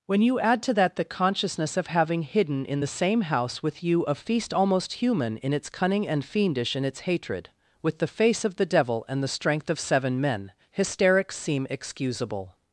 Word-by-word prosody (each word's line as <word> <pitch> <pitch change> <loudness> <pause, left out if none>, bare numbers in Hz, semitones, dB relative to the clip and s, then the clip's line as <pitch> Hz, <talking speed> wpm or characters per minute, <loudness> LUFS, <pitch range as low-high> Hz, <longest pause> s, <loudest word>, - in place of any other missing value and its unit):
When 200 +2 +2
you 250 +2 +4
add 225 +2 +3
to 255 - +1
that 190 -5 +3
the 170 - -1
consciousness 185 -3 -1
of 185 - 0
having 165 +1 +1
hidden 145 -5 0
in 140 +2 -3
the 145 - -1
same 200 - +1
house 125 - -1
with 155 +2 -4
you 170 0 +2
a 145 - 0
feast 230 +7 -2
almost 190 -2 +2
human 210 - 0
in 135 +2 -3
its 145 - -2
cunning 195 +2 0
and 145 -3 -1
fiendish 145 - 0
in 135 - -1
its 135 0 -4
hatred, 175 -2 -3 0.3
with 160 0 -1
the 165 - +1
face 225 +5 +2
of 195 -5 -1
the 195 - +2
devil 120 - +2
and 135 +1 -2
the - - 0
strength 150 +2 -1
of 165 - -1
seven 130 -1 +1
men, 105 -9 -2 0.2
hysterics 195 -1 +3
seem 140 -5 -2
excusable. 115 -8 -6
165 Hz, 205 wpm, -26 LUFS, 135-195 Hz, 0.3 s, you